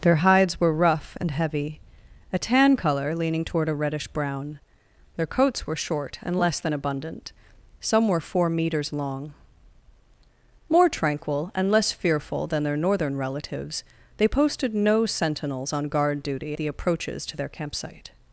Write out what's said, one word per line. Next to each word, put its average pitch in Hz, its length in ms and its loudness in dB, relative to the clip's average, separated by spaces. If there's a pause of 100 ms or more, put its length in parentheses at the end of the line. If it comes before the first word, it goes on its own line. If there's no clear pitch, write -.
Their 170 160 6
hides 190 460 4
were 165 100 4
rough 156 480 2
and 175 100 0
heavy, 151 520 -2 (500)
a 185 60 -2
tan 269 400 4
color 143 360 0
leaning 165 300 0
toward 160 240 0
a 156 60 0
reddish 147 340 -2
brown; 143 520 -4 (580)
their 165 80 0
coats - 420 0
were 160 80 -4
short - 480 -6
and 180 160 0
less 175 180 2
than 156 140 -2
abundant. 143 640 -6 (480)
Some 226 260 2
were 170 140 2
four 175 260 0
meters 165 460 -2
long. 143 400 -6 (1400)
More 349 180 6
tranquil 147 680 -2
and 190 160 0
less 214 220 4
fearful 151 560 0
than 151 160 0
their 147 140 0
northern 160 400 0
relatives, 139 680 -6 (320)
they 214 120 2
posted 277 460 0
no 214 320 4
sentinels 147 680 -4
on 143 160 -2
guard 147 340 0
duty 143 340 -6
the 151 100 -4
approaches - 580 -4
to - 120 -12
their 139 120 -6
campsite. - 640 -10 (220)